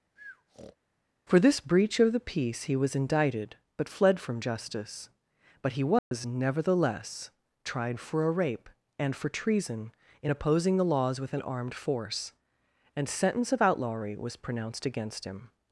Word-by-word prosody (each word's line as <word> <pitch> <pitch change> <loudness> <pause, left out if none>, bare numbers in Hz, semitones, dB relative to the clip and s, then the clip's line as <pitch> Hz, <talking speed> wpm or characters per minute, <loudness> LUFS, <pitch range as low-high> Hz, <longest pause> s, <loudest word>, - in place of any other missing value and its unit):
For 180 - +8
this 280 +6 +7
breach 200 +7 +3
of 225 0 +7
the 245 - +2
peace 130 - -3
he 135 - 0
was 140 +1 0
indicted, 135 -6 +1 0.2
but 155 - -4
fled 190 -2 +5
from 125 -9 -6
justice; 115 -2 -6 0.5
but 135 -2 -1
he 140 +1 -1
was, 135 - +1
nevertheless, 135 +7 0 0.3
tried 120 0 -4
for 155 +6 -1
a - - +4
rape, 165 - -2 0.3
and 140 -2 -1
for 150 +3 -4
treason, 135 - -1 0.3
in 150 - -1
opposing 160 +6 +3
the 185 - +4
laws 135 -6 +1
with 135 +1 -7
an 140 - -2
armed 125 -1 -6
force; 115 -7 -4 0.6
and 145 -1 -1
sentence 230 - +1
of 260 - +2
outlawry 115 - +1
was 120 +1 -7
pronounced 115 -1 -7
against 115 -5 -5
him. 95 +5 -11
135 Hz, 155 wpm, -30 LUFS, 120-175 Hz, 0.6 s, For